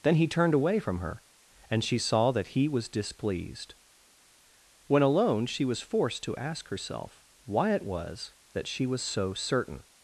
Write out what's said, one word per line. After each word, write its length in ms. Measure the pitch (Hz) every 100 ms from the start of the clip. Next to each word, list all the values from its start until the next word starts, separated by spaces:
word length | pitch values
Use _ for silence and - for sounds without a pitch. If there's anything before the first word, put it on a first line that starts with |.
Then 120 | 143
he 120 | 160 165
turned 260 | 165 170
away 260 | 147 151 214
from 200 | - 90
her, 240 | 85 113 _ _ _ - -
and 140 | 110
she 140 | - 120
saw 340 | - 110 120
that 160 | 120 92
he 200 | 135 147
was 220 | 131 -
displeased. 840 | 110 101 - 107 90 85 - - - _ _ _ _ _ _ _ _ _ _ -
When 140 | 139
alone, 440 | 139 156 233 110
she 180 | 120 -
was 180 | 131 113
forced 420 | - 226 139 -
to 120 | -
ask 320 | - 135 160 -
herself 580 | 98 - 55 - - _ _
why 280 | - 107 208
it 100 | 208
was 520 | 98 87 82 80 - _ _
that 140 | 92 -
she 180 | - 127
was 160 | 127
so 320 | - 110 95
certain. 500 | 92 - 131 - 69 - _